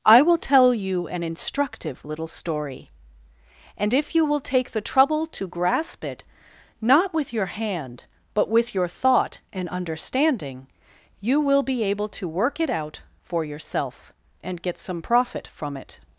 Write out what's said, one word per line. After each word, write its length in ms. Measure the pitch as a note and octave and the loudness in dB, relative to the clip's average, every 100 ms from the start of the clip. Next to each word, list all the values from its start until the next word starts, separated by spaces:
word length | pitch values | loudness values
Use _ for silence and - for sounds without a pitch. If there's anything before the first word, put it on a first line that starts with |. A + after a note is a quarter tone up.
I 180 | - A#3 | 8 8
will 140 | D4+ E4+ | 8 2
tell 360 | - C4+ B3+ | 4 6 6
you 340 | A#3 F#3+ F#3 F3 | 4 0 -2 -2
an 140 | E3+ | -4
instructive 800 | E3 E3 - - C#4 - D#3+ B2 | -4 -6 -6 -4 -4 -4 -8 -8
little 240 | D3 D3+ D#3+ | -8 -6 -6
story, 640 | - - D3+ D3 C3 C#3+ - - - - _ _ _ - - | -6 -4 -4 -4 -8 -14 -20 -20 -20 -20 _ _ _ -20 -4
and 160 | G#3 | 0
if 220 | B3+ D4 | 2 2
you 100 | E4 | 0
will 140 | D4+ D4 | 2 0
take 320 | - B3+ B3+ | 2 0 0
the 100 | A3 | -6
trouble 460 | - C#4 C4+ D#4 D#4 | 0 4 4 2 -2
to 200 | - F#3 | -6 -8
grasp 560 | E3+ F3 B3+ E4 - | -2 0 0 -4 -8
it, 200 | D3+ B2+ - _ - - _ _ | -8 -8 -16 _ -20 -20 _ _
not 320 | A3 C#4+ F#4+ | 4 4 4
with 180 | D#4+ C#4 | -2 -2
your 140 | A#3 | -4
hand, 600 | F#3 G3 A3 F3+ C3 A#2 - _ _ | -4 -4 -4 -4 -6 -12 -18 _ _
but 160 | - G#3 | 0 4
with 240 | A3+ A#3 | 2 2
your 140 | G3 F3 | -2 -2
thought 520 | - C4 A#3+ C3+ - _ | 0 2 4 2 -6 _
and 160 | F#3+ F3+ | -6 -4
understanding, 1000 | F3+ E3+ D#3 - B3+ D#4 A#3+ C#3+ C3 C#3 _ _ _ _ _ | -4 -4 -6 -4 0 0 0 -6 -10 -16 _ _ _ _ _
you 180 | G3+ C#4+ | 0 2
will 220 | C#4+ C#4 | 4 2
be 220 | C4+ B3+ | 2 -2
able 240 | G3+ G3+ G#3 | -2 -2 -4
to 200 | - F3 | -6 -6
work 320 | E3 B3 - | -2 -2 -2
it 100 | D#4+ | -2
out 320 | F3 D3+ - - _ | -2 -4 -12 -20 _
for 240 | _ E3+ | _ -4
yourself 720 | D3+ D3 - F3 C#3 - - _ _ _ | -4 -8 -4 -4 -4 -8 -20 _ _ _
and 200 | F3+ F3 | -8 -4
get 160 | F3+ F3 | -4 -6
some 240 | - F3 | -6 -8
profit 440 | - A#3+ B3+ - - | 0 0 2 -6 -10
from 300 | - D3 C#3+ | -10 -8 -8
it. 240 | - - _ | -12 -18 _